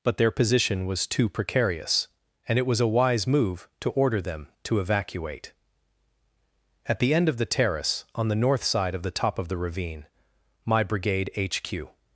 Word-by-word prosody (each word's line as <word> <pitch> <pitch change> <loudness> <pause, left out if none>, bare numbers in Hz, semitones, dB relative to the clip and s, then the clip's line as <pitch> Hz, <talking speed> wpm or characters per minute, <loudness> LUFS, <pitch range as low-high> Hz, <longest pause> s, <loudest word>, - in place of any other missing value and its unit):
But 120 - 0
their 115 -1 +4
position 110 -5 +2
was 95 -2 -1
too - - +1
precarious, - - +1 0.4
and 115 - +2
it 125 - +2
was 125 -2 +2
a 120 - +4
wise 120 -1 +3
move 110 -11 +1
to - - -1
order 135 -6 +2
them 80 -6 -8 0.2
to 110 - 0
evacuate. 100 0 -3 1.3
At - - 0
the 125 +4 +3
end 165 +1 +4
of 145 - -2
the 115 - 0
terrace - - +1
on 115 -1 -1
the 105 - +1
north 125 +4 +2
side 95 -4 +1
of 90 - -7
the 95 - -3
top - - -1
of 95 - -4
the 95 - -4
ravine, 85 -3 -6 0.6
my 110 -1 +3
Brigade 95 -1 -1
H 95 -4 -1
Q. - - -7
110 Hz, 185 wpm, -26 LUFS, 95-120 Hz, 1.3 s, their